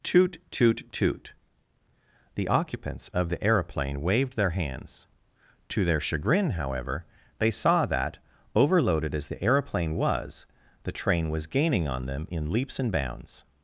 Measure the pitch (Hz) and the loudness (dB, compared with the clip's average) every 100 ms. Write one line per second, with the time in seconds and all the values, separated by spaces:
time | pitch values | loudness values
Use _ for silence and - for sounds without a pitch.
0 | - 175 180 - _ - 117 113 - - | 4 4 4 -2 _ 4 4 4 -6 -2
1 | 87 - - - _ _ _ _ _ _ | 0 0 -10 -20 _ _ _ _ _ _
2 | _ _ _ - 101 123 - - - 71 | _ _ _ -4 2 2 0 -6 -6 -8
3 | - 90 85 85 104 107 85 - 69 69 | -4 0 0 0 2 2 0 -4 -2 -2
4 | 80 110 135 - 95 87 73 65 - - | 0 0 0 0 0 0 -4 -6 -10 -14
5 | - _ _ _ _ _ _ - 87 78 | -18 _ _ _ _ _ _ 0 2 2
6 | - 78 87 180 185 85 69 65 62 73 | 0 -2 2 2 2 -2 -2 -4 -4 -8
7 | - _ _ _ 113 - - 175 113 67 | -8 _ _ _ 0 2 2 2 2 0
8 | 71 - _ _ _ 107 143 180 117 80 | -2 -6 _ _ _ 2 4 4 4 2
9 | 76 76 - - 101 139 139 95 80 82 | 0 -2 -4 -2 2 2 0 -2 -2 0
10 | 143 65 - - - _ _ _ - - | 0 -2 -4 -10 -12 _ _ _ -10 -4
11 | - 85 80 78 78 135 160 113 76 65 | 0 2 2 -2 0 0 2 2 0 -2
12 | 65 69 78 85 76 104 131 - 127 82 | -4 -6 -4 -4 0 -2 -2 -2 -2 0
13 | 65 57 - - - _ | -2 -8 -12 -14 -16 _